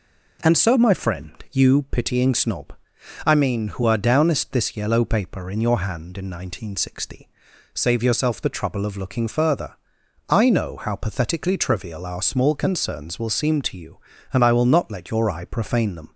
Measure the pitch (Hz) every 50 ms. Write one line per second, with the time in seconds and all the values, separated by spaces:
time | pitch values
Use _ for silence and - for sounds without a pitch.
0 | _ _ _ _ _ _ _ _ - 160 170 - - 220 254 240 240 233 180 -
1 | - 120 90 73 73 - - - - - - 131 135 131 135 143 139 _ - 120
2 | 117 - 127 123 127 131 123 - - 120 95 76 69 - - - _ _ _ _
3 | - - - - - 156 156 147 143 131 123 113 107 101 - - 120 113 110 107
4 | 98 117 123 139 156 170 165 - - - - 123 - - - 107 104 107 117 120
5 | 117 - - 107 92 - - 95 90 92 98 110 113 120 120 95 - 98 87 82
6 | 80 87 90 98 95 98 90 85 92 90 - - 110 104 95 - - - - -
7 | - - - - - _ _ _ _ _ _ - _ _ _ - - 123 120 113
8 | 117 123 120 - - 123 113 - - 143 - - - 92 - 101 101 104 98 101
9 | 95 - - 120 117 110 - - 160 160 143 113 78 - - _ _ _ _ _
10 | _ _ _ _ _ - 151 185 233 262 214 131 82 67 69 - - 110 104 -
11 | - 110 - - 120 - - - - 175 196 - - - 120 92 - 87 80 78
12 | 90 90 90 92 - - - 127 127 147 151 - - 98 - - - - 80 73
13 | 73 82 - - 117 113 - - - 151 156 147 - - - 90 82 76 - -
14 | _ - - - - - - 127 123 120 120 120 123 123 139 175 - - 107 92
15 | 82 - 113 113 113 104 82 82 - - - 120 107 - 123 120 113 104 90 82
16 | 78 - _